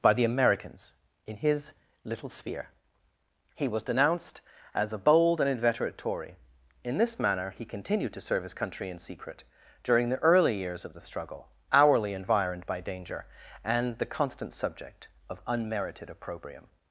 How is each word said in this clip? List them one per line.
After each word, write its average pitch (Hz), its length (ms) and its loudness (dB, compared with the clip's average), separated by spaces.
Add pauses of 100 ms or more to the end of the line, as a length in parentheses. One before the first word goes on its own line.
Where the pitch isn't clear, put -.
By 107 120 8
the 117 100 4
Americans, 117 680 0 (340)
in 110 80 -8
his 151 380 0 (300)
little 117 260 -8
sphere, - 420 -8 (800)
he 139 140 -2
was 110 160 -2
denounced 143 580 0 (320)
as 104 200 -2
a 107 40 -6
bold 165 420 6
and 139 80 2
inveterate 117 480 2
Tory. 87 420 -6 (460)
In 123 140 -2
this 233 220 0
manner 95 360 0
he 113 100 -10
continued 143 480 -2
to 95 80 -10
serve 98 200 0
his 90 140 -10
country 98 340 -6
in 87 80 -8
secret - 460 -12 (400)
during 120 260 4
the 127 140 0
early 160 320 6
years 90 300 -6
of 85 80 -12
the 85 80 -16
struggle, 73 480 -10 (220)
hourly 131 420 6
environed 95 520 0
by 92 160 -4
danger, 90 440 -8 (380)
and 120 360 0
the 117 80 0
constant - 480 -4
subject - 520 -6 (220)
of - 160 -10
unmerited 107 640 -4
opprobrium. 82 640 -12 (180)